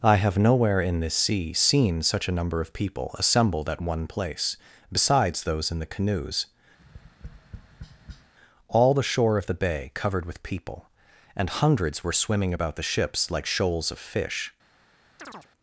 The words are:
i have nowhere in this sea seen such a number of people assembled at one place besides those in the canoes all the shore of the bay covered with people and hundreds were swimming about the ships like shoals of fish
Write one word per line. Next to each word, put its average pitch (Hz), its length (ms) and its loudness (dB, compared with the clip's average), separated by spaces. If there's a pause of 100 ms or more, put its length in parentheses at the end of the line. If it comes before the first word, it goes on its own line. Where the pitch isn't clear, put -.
i 107 120 8
have 95 200 2
nowhere 107 460 4
in 87 180 0
this 80 140 -2
sea 90 400 0
seen 98 480 2
such - 260 0
a 92 60 -2
number 85 260 0
of 78 140 -6
people - 460 -6
assembled 85 500 2
at 80 140 -6
one 82 260 -2
place - 480 -6 (340)
besides 104 540 2
those 78 280 -2
in 85 80 -4
the 78 60 -4
canoes 98 600 -4 (2250)
all 127 280 4
the 139 80 2
shore 110 340 2
of 95 80 -2
the 90 100 -2
bay 82 380 -2
covered 95 320 -2
with 87 160 -12
people - 460 -10 (500)
and 92 120 -2
hundreds 104 540 2
were 85 100 -2
swimming 101 400 0
about 85 240 -4
the 82 80 -8
ships - 460 -2
like 80 180 -4
shoals 85 460 -2
of - 80 -14
fish - 540 -6 (1120)